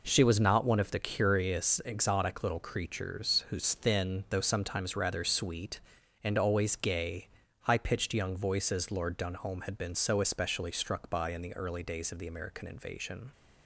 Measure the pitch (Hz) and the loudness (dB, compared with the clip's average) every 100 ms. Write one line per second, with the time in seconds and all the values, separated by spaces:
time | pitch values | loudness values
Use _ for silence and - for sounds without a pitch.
0 | - - 123 107 104 107 127 107 98 104 | 4 6 8 8 6 6 4 4 2 -2
1 | - - 98 98 92 87 - - - 107 | -4 2 4 4 2 0 0 -2 -2 -2
2 | - 98 95 - 101 82 - - 87 - | 2 2 0 -2 -4 -4 -4 -6 -6 -6
3 | 92 90 - - - 95 - - 117 101 | -6 -6 0 0 0 -4 -2 0 2 2
4 | 92 95 - 98 - 107 98 101 92 101 | 0 -2 -2 0 2 0 0 -4 -4 -2
5 | 92 87 87 - 90 82 98 - - - | -2 0 0 0 -2 -6 -8 -12 -16 -20
6 | _ _ 104 104 104 104 104 - 104 85 | _ _ 0 2 4 4 2 0 0 0
7 | 85 92 - - _ _ - 120 - 117 | -2 -6 -12 -20 _ _ 2 2 4 0
8 | - 113 95 95 98 98 - 92 87 95 | 2 0 0 0 0 0 0 -2 -2 -2
9 | 85 85 90 87 101 92 - 95 87 85 | -2 -2 -6 -4 -6 -6 -6 -6 -4 -2
10 | - 104 95 - 90 - 85 - - 95 | 2 2 2 0 -2 -2 -4 -4 -4 -4
11 | - 85 82 87 87 - 92 87 87 82 | -2 -2 -2 -4 -8 -6 -4 -4 -4 -6
12 | 82 87 82 85 87 - 87 - 90 90 | -6 -6 -8 -8 -10 -10 -12 -10 -10 -8
13 | - 92 123 - - _ | -8 -10 -12 -18 -20 _